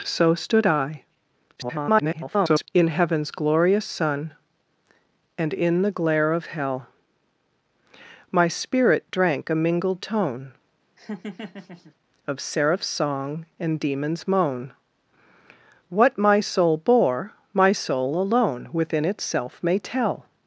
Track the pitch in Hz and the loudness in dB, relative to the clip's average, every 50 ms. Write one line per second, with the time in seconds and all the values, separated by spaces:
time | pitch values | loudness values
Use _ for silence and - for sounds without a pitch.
0 | - - - - 170 165 170 - - - 226 220 214 190 156 151 135 151 160 147 | -8 -8 0 4 4 4 4 2 0 2 2 4 4 4 2 2 0 -4 -6 -10
1 | _ _ _ _ _ _ _ _ _ _ _ - 123 123 139 151 147 147 214 214 | _ _ _ _ _ _ _ _ _ _ _ -10 -8 -6 -6 -4 0 2 2 4
2 | - - - 247 131 269 - 208 185 156 156 151 - - _ 180 170 165 147 165 | 4 2 -4 -4 -8 -2 0 0 2 4 2 0 0 0 _ 2 2 2 2 0
3 | 175 156 170 156 151 - - - 151 151 151 160 170 180 196 214 208 - - - | 0 0 0 -2 -2 -6 -6 -2 0 0 2 2 2 2 2 0 -2 -6 -6 -2
4 | 170 151 143 143 156 156 - _ _ _ _ _ _ _ _ _ _ _ _ _ | -2 -2 -2 -4 -6 -10 -12 _ _ _ _ _ _ _ _ _ _ _ _ _
5 | _ _ _ _ _ _ _ - 165 156 - - 170 170 170 180 190 208 180 - | _ _ _ _ _ _ _ -4 -4 -4 -2 0 0 0 2 2 0 0 -2 -2
6 | 170 160 156 156 151 156 160 170 165 - - 160 143 139 131 131 127 _ _ _ | 0 0 2 2 2 2 0 -2 -4 -8 -8 -6 -4 -4 -4 -6 -8 _ _ _
7 | _ _ _ _ _ _ _ _ _ _ _ _ _ _ _ _ _ _ - - | _ _ _ _ _ _ _ _ _ _ _ _ _ _ _ _ _ _ -20 -20
8 | - - - - _ _ - 175 175 170 - - - _ - 254 254 214 156 - | -20 -20 -20 -20 _ _ 2 2 2 2 0 -6 -6 _ 0 4 4 4 4 2
9 | _ _ - 190 185 175 147 131 156 - 160 160 160 170 175 175 175 185 190 185 | _ _ -2 0 2 2 2 -2 -2 -2 0 0 2 2 0 0 0 -2 -2 -4
10 | - - 220 214 190 143 117 131 135 135 _ _ _ _ _ _ _ _ _ _ | -6 -4 -2 -2 -2 -2 -4 -6 -10 -14 _ _ _ _ _ _ _ _ _ _
11 | - - 214 175 - 214 180 - 220 180 _ 202 185 - 180 175 _ 156 _ _ | -14 -12 -12 -10 -10 -14 -12 -12 -14 -14 _ -18 -18 -18 -20 -20 _ -20 _ _
12 | _ _ _ _ _ - 139 135 - - - 165 147 151 170 202 - - - - | _ _ _ _ _ -8 -8 -8 -8 -6 -2 0 2 2 0 0 -4 -8 -4 -2
13 | 156 147 143 135 135 143 151 165 160 _ _ _ 170 160 160 151 - 143 135 139 | -2 -2 -2 -4 -4 -6 -8 -8 -10 _ _ _ -4 -2 -2 -2 -2 -2 -2 -2
14 | 143 151 165 160 - - 190 190 175 147 131 123 123 131 - _ _ _ _ _ | -2 -4 -4 -4 -2 -2 0 2 2 0 -2 -6 -10 -12 -16 _ _ _ _ _
15 | _ _ _ _ _ _ _ _ _ _ - _ _ _ _ _ _ _ 175 196 | _ _ _ _ _ _ _ _ _ _ -20 _ _ _ _ _ _ _ 2 4
16 | 233 269 - - 208 208 202 208 208 - - 196 175 170 156 156 _ - 247 240 | 4 4 4 2 4 4 4 4 2 0 0 2 4 4 2 2 _ 4 4 4
17 | 190 131 127 127 139 214 - _ _ _ _ 190 185 190 185 - - - 147 131 | 4 2 0 -2 -6 -8 -12 _ _ _ _ 4 4 4 4 0 -2 -4 -2 -2
18 | 131 135 151 175 190 196 220 247 240 160 127 120 123 123 143 165 160 - - 151 | -2 -2 -2 -2 0 0 2 2 2 2 -2 -4 -8 -6 -2 -4 -2 0 0 -2
19 | 151 175 214 - - - - 143 123 127 - - - 170 180 208 - - - 262 | 0 -2 -2 -4 -6 -4 -4 -4 -4 -4 -8 -4 -2 0 0 0 -2 -6 -4 -2
20 | 247 190 135 - - _ _ _ _ | -2 -2 -2 -4 -10 _ _ _ _